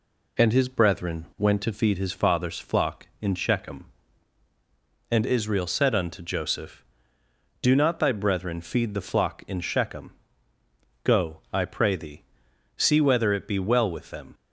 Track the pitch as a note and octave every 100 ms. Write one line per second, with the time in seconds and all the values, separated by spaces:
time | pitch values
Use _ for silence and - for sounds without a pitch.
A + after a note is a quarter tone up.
0 | _ _ _ - A#2 B2 B2+ - G#2+ F#2
1 | F2 E2 D#2+ - G#2 G2+ - G2+ G#2+ F#2
2 | F#2+ - G2 F2 E2+ - - G#2 D#2+ -
3 | - _ G#2 F#2 - G2+ - C#2 - _
4 | _ _ _ _ _ _ _ _ _ _
5 | _ A#2 A2 B2 G#2 G2+ F2 - C#3 G#2+
6 | F2 - E2+ F2 D#2 - D#2+ - _ _
7 | _ _ _ _ _ _ B2 C3+ D3+ E3+
8 | D3 G#2+ G2+ F2+ F2+ E2+ - B2+ A#2 G2+
9 | - G#2+ F2+ - - F#2 - C3 A2+ D2+
10 | C#2 - _ _ _ _ _ _ _ _
11 | - A2 E2 D#2+ _ G2 F2+ - G#2+ F2+
12 | D2+ D2 _ _ _ _ _ - - D3+
13 | C#3+ B2 G#2+ G2+ - G2 F#2+ B2 G#2+ D#2+
14 | - D#2 C2+ B1 _